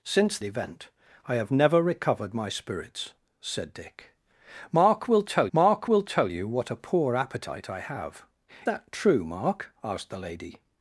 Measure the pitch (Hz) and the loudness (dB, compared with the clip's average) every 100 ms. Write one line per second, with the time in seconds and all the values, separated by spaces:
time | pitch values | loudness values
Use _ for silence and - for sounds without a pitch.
0 | - - 208 - 101 113 - - - _ | 0 2 2 -2 -6 -6 -8 -12 -20 _
1 | _ _ - 120 101 135 147 170 170 165 | _ _ -4 -4 0 4 6 4 2 -2
2 | - 110 101 113 101 - - 87 76 - | -2 -2 -4 -6 -6 -8 -8 -10 -10 -14
3 | - _ _ _ - - 82 - 82 - | -14 _ _ _ -10 -8 -10 -14 -18 -20
4 | - _ _ _ - - - 160 196 220 | -20 _ _ _ -20 -20 0 4 6 4
5 | - 214 208 - 110 156 185 208 - 208 | 2 2 4 0 2 6 6 4 2 2
6 | 202 - 107 87 101 123 117 120 - 180 | 2 0 0 -2 -4 -4 -4 -8 0 2
7 | 139 123 135 - - 90 - 95 - 131 | 2 0 -2 -6 -8 -10 -8 -10 -8 -8
8 | 76 - _ _ _ - - 202 _ - | -10 -12 _ _ _ -8 -6 -6 _ 0
9 | 214 131 82 87 143 - - _ 110 92 | 4 4 0 -4 -4 -4 -10 _ -8 -8
10 | - 95 90 85 85 - _ _ | -8 -10 -10 -10 -12 -16 _ _